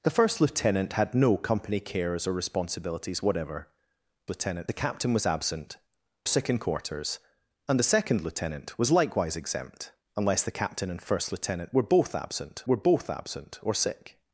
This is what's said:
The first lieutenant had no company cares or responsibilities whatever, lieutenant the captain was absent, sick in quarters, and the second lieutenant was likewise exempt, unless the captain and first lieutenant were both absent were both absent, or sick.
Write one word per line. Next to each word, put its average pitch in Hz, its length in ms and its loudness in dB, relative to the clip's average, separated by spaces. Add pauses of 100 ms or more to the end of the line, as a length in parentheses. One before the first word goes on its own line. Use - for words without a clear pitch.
The 156 80 4
first 226 300 4
lieutenant 98 520 2
had 107 200 2
no 123 240 6
company 104 420 0
cares 87 460 -2
or 92 80 0
responsibilities 87 880 -4
whatever, 80 460 0 (600)
lieutenant 90 420 -4
the - 60 -4
captain 120 400 -2
was 107 140 2
absent, 80 500 -2 (480)
sick - 220 0
in 123 120 2
quarters, 76 580 -4 (500)
and 135 120 4
the 123 40 2
second 139 380 2
lieutenant 78 560 -6
was 120 140 2
likewise 104 440 2
exempt, - 560 -8 (240)
unless 101 280 2
the - 80 -2
captain 98 400 -4
and 87 100 -8
first - 300 -2
lieutenant 90 420 -6
were 131 220 4
both - 180 2
absent - 540 -8
were 127 220 2
both 165 180 2
absent, - 540 -10
or 107 100 0
sick. - 460 -4 (140)